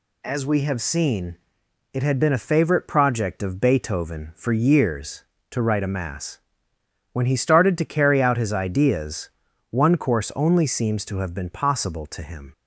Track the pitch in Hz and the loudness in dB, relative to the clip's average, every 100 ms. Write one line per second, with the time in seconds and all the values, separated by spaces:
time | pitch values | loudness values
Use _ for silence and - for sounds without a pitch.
0 | _ _ 120 143 135 147 147 123 - 170 | _ _ -8 -6 0 0 0 -2 -2 0
1 | 160 104 87 85 _ _ _ _ _ 135 | 0 0 -4 -10 _ _ _ _ _ -4
2 | 143 135 151 131 - 156 165 180 - 156 | -2 2 2 0 2 2 4 0 2 2
3 | 143 117 95 - 98 92 123 131 - 92 | 2 2 -4 -2 -6 0 2 2 0 -4
4 | 82 80 78 - 120 113 123 147 101 71 | -2 -8 -10 -8 -2 0 4 4 4 -2
5 | 71 - _ _ _ 127 113 107 95 98 | -10 -16 _ _ _ -2 0 0 -2 -4
6 | 82 71 - - _ _ _ _ _ _ | -6 -10 -14 -16 _ _ _ _ _ _
7 | _ 127 123 131 - 160 185 175 151 151 | _ -2 0 0 4 4 4 0 -4 2
8 | 143 139 127 120 107 101 95 98 143 90 | 4 4 2 0 -2 -2 -2 2 2 2
9 | 78 80 - _ _ _ _ 120 151 175 | -4 -10 -14 _ _ _ _ 0 2 2
10 | - 117 - - 156 175 151 - 110 107 | 0 -2 -2 -2 2 2 2 0 -2 -2
11 | - 95 92 90 90 - 143 127 92 80 | -4 -4 -4 -4 -8 -2 -2 -2 -4 -8
12 | 76 - 76 80 67 _ | -10 -12 -12 -12 -16 _